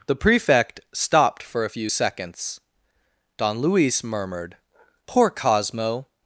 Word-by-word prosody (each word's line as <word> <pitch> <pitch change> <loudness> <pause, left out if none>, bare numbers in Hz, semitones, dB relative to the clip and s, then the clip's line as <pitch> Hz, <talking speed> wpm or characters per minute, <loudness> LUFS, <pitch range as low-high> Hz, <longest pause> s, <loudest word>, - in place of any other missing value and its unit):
The 140 - +1
Prefect 205 - +3
stopped - - +3
for 115 - -4
a 110 - -3
few 110 0 -7
seconds. 105 - -3 0.8
Don 105 +1 -2
Luis 150 -5 +2
murmured: 95 -6 -8 0.5
"Poor 240 -5 +4
Cosmo! 110 +4 -1
115 Hz, 115 wpm, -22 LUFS, 105-140 Hz, 0.8 s, Poor